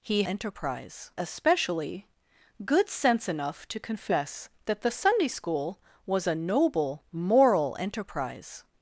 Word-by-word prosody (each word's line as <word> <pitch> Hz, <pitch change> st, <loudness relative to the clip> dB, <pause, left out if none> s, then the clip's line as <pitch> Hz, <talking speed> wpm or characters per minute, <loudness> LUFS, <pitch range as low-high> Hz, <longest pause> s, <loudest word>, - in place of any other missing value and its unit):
He 210 Hz, -2 st, +1 dB
enterprise 200 Hz, +2 st, -6 dB
especially, 180 Hz, -, 0 dB, 0.6 s
good 385 Hz, -, +4 dB
sense 235 Hz, -, +2 dB
enough 145 Hz, -5 st, -4 dB
to 220 Hz, -, -6 dB
confess 210 Hz, -10 st, -3 dB, 0.2 s
that 210 Hz, -1 st, -2 dB
the 240 Hz, -, +1 dB
Sunday 390 Hz, -, +3 dB
School 165 Hz, -, -4 dB, 0.3 s
was 190 Hz, -1 st, -1 dB
a 170 Hz, -, +2 dB
noble 165 Hz, -, +1 dB
moral 180 Hz, -, +5 dB
enterprise. 185 Hz, -, -6 dB
200 Hz, 115 wpm, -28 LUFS, 165-240 Hz, 0.6 s, moral